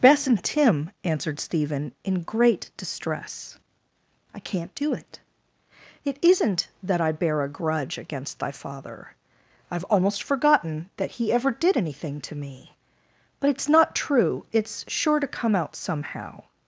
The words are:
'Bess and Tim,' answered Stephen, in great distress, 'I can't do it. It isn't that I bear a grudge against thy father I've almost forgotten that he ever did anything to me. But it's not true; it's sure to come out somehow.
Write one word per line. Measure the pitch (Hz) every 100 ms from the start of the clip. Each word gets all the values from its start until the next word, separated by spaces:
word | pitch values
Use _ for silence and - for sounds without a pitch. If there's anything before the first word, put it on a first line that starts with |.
'Bess | 254 294
and | 269 226
Tim,' | - 302 277 151 156 _
answered | 170 156 - 147
Stephen, | - 165 147 143 147 _
in | - 185
great | 165 220 240 196 - -
distress, | 175 - 165 151 - - - - _ _ _ _ _ _ _
'I | 202
can't | - 180 165
do | - 294
it. | 190 - - _ _ _ _ _ _ - _
It | 285 -
isn't | 339 370 247 180 - _
that | 180 175
I | 160
bear | 156 170 151
a | 143
grudge | 147 160 156 135 -
against | - 135 135 -
thy | 135
father | - 151 139 117 113 - _ _ _ _ _ _
I've | 170
almost | 170 196 190 -
forgotten | - 269 294 302 165 156 175 -
that | 196
he | - 226
ever | 240 254
did | 233 339 302
anything | 165 139 151 147
to | -
me. | 147 139 127 131 _ _ _ _ _ _ _
But | 277
it's | - -
not | 311 311
true; | - - 254 165 131 -
it's | 220 214 - -
sure | - 311 302
to | 277
come | - 226 202
out | 151
somehow. | - - 147 143 123 98 - - _